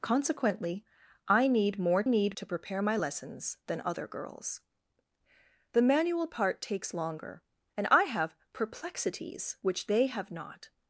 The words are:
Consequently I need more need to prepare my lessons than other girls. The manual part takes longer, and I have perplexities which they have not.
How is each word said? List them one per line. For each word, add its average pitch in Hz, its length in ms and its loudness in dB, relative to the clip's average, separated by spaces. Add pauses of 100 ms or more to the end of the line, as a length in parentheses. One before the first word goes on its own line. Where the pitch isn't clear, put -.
Consequently 226 800 0 (440)
I 240 200 4
need 208 320 2
more 180 260 4
need 208 320 2
to - 120 -10
prepare 190 360 -4
my 214 140 0
lessons - 680 -6
than 160 160 -4
other 143 260 -4
girls. - 540 -10 (1120)
The 233 80 6
manual 330 440 4
part 202 360 0
takes - 320 -6
longer, 160 480 -6 (340)
and 202 160 -2
I 339 120 8
have 208 320 0 (180)
perplexities - 1080 -6
which 185 240 0
they 220 200 4
have 226 260 -6
not. 151 380 -12 (200)